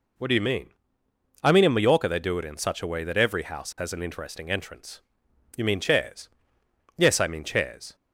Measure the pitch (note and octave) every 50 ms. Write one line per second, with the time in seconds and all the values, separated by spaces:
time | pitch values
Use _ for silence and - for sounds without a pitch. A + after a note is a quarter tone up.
0 | _ _ _ _ B2 B2+ B2+ A2 G2+ B2 C3 F2+ C2 _ _ _ _ _ _ _
1 | _ _ _ _ _ _ _ _ - C#3 E3 G3 G3 E3 A#2+ G#2+ G#2 A#2 D3+ D#3+
2 | - F2+ E2+ F2 E2 F#2 F2+ F2 D#2 D2+ D2+ D2+ - F#2+ E2+ - - E2+ E2+ E2
3 | E2 E2+ E2+ G2+ A#2 A2+ - F2 D#2 - E2+ C#2+ C#2 - - - G#2+ - F#2+ E2+
4 | F2 F2 E2 - D#2 - - - D#2+ E2 G2 G2 - - - - - - - -
5 | _ _ _ _ _ _ _ _ _ _ - - A2+ G#2+ G2+ F#2+ - - D#3 G#2+
6 | C2 - - - - _ _ _ _ _ _ _ _ _ _ _ _ _ _ -
7 | F3 C#3+ - - G2 E2 E2 D#2 D2+ - - A2+ D#2+ B1 A#1 A#1+ - - - _
8 | _ _